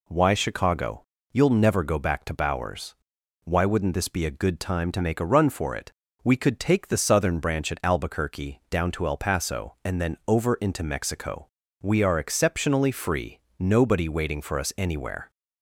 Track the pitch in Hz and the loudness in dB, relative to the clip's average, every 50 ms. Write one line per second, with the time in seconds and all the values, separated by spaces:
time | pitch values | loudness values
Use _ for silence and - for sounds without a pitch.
0 | _ _ 78 82 90 95 101 - - - - - 98 90 87 76 62 55 55 - | _ _ 2 4 4 4 4 2 0 -4 -2 0 2 2 2 0 -2 -6 -6 -10
1 | _ _ _ _ _ _ - 117 139 143 123 107 107 107 101 98 80 71 80 78 | _ _ _ _ _ _ 2 2 4 4 6 6 6 6 4 4 0 0 -2 -2
2 | 71 80 73 - _ - 80 - 78 71 71 62 58 52 50 - - - _ _ | 0 -2 -2 -2 _ -10 -4 -2 -2 -2 -2 -4 -6 -10 -10 -12 -14 -16 _ _
3 | _ _ _ _ _ _ _ _ _ 80 85 90 92 98 107 107 95 95 82 95 | _ _ _ _ _ _ _ _ _ 0 2 2 4 4 2 2 2 2 0 0
4 | - - - 90 82 78 69 - - 95 87 - - - 92 85 85 87 - 98 | -4 -2 -4 -2 -4 -4 -2 0 0 0 0 0 -4 -4 -2 -2 -2 -2 -2 -2
5 | 90 82 80 - 85 85 120 151 160 135 - - 80 67 62 52 - - _ _ | -2 -2 -2 -2 -2 2 4 4 4 4 0 -2 -6 -6 -6 -8 -12 -14 _ _
6 | _ _ _ _ _ 117 131 - - 147 113 _ - - 180 196 - _ - - | _ _ _ _ _ 2 2 4 2 0 0 _ 0 0 0 0 2 _ -4 -2
7 | - - 113 104 95 92 85 82 76 85 80 80 78 - 82 - - 90 90 82 | 2 4 4 4 4 2 0 0 -2 -2 -2 -2 -4 -6 -8 -4 0 0 0 0
8 | 85 85 - - 78 69 - - 71 71 69 _ _ _ - 85 85 90 - - | 0 -4 -4 -4 -4 -4 -6 -10 -10 -10 -10 _ _ _ -4 -2 -2 -2 -4 -4
9 | 90 76 71 - - 101 95 87 - - 65 58 53 53 _ _ _ 92 92 87 | -4 -4 -4 -2 -2 -2 -2 -2 -2 -4 -6 -8 -8 -12 _ _ _ -4 -2 -2
10 | 85 82 80 _ _ - 110 120 113 123 120 - 104 98 90 - 82 76 71 67 | -2 -2 -4 _ _ 2 2 2 2 0 -2 0 -2 -4 -2 -2 -4 -4 -4 -4
11 | - - 78 - - 67 50 - - _ _ _ _ _ _ _ - 98 107 107 | -6 -8 -8 -8 -8 -8 -8 -10 -12 _ _ _ _ _ _ _ -2 0 2 4
12 | 104 95 85 80 - - - - 160 165 _ - - 151 139 135 139 139 127 - | 4 4 2 0 -2 -4 -2 0 0 0 _ -2 0 0 2 2 2 0 -2 -2
13 | - 92 82 67 58 - - _ _ _ _ _ 92 92 104 117 131 113 107 85 | -4 -2 -2 -2 -4 -8 -14 _ _ _ _ _ 0 2 4 4 4 4 2 0
14 | 85 78 76 80 78 76 73 73 - - 78 69 67 - - - 95 87 80 71 | 0 -2 -2 -4 -4 -4 -4 -8 -6 -6 -6 -4 -4 -6 -6 -4 -4 -4 -4 -4
15 | 64 55 50 50 - _ _ _ _ _ _ _ | -6 -8 -8 -10 -12 _ _ _ _ _ _ _